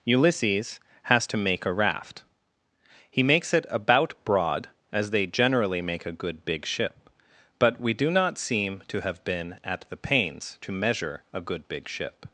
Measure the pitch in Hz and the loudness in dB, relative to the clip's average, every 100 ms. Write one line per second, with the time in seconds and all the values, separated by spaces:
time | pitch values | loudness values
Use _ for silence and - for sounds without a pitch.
0 | - 123 160 170 110 98 117 - _ _ | 4 4 4 4 0 0 -4 -12 _ _
1 | - 120 - 110 101 90 98 92 104 - | 2 2 4 -2 0 0 -2 2 0 0
2 | - - _ _ _ _ _ _ _ - | -10 -20 _ _ _ _ _ _ _ -20
3 | _ - 131 160 - 165 - 113 107 123 | _ 0 4 4 4 0 0 0 4 4
4 | 165 - - 98 82 76 - _ _ 104 | 4 -4 2 2 2 -2 -6 _ _ -4
5 | 104 107 95 107 123 131 101 90 87 85 | 0 0 0 2 2 4 2 0 -2 -4
6 | 85 85 90 80 - 80 - - 110 - | -6 -6 -6 -6 -4 -4 -4 -4 -4 -6
7 | _ _ _ _ _ _ 120 120 120 110 | _ _ _ _ _ _ 2 4 -4 0
8 | 143 185 185 - - 113 98 95 - 101 | 2 2 0 -4 -4 -2 -2 -6 -6 -6
9 | 95 87 - 90 85 - 95 92 - 92 | -4 -6 -4 -4 -6 -10 -8 -8 -10 -12
10 | - 139 90 71 - - - 95 107 117 | 0 0 0 -6 -14 -14 -8 -2 -2 -2
11 | 80 73 _ 98 85 85 - 76 - - | -4 -8 _ -10 -6 -8 -6 -10 -10 -8
12 | 76 _ - | -8 _ -20